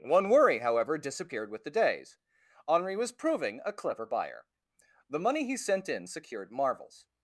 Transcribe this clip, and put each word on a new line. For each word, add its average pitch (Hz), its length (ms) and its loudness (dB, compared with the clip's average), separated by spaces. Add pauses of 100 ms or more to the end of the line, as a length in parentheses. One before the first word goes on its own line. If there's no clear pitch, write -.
One 185 280 4
worry, 226 300 6
however, 117 380 2
disappeared 117 540 -8
with 110 120 -10
the 156 60 -10
days. 139 480 0 (500)
Henri 180 280 2
was 233 160 -2
proving 139 520 -2
a 208 80 -4
clever 113 360 -6
buyer. 76 400 -4 (600)
The 143 120 -4
money 269 260 0
he 254 120 -4
sent 190 300 -2
in 98 200 -4
secured 101 440 -12
marvels. 131 560 -4 (180)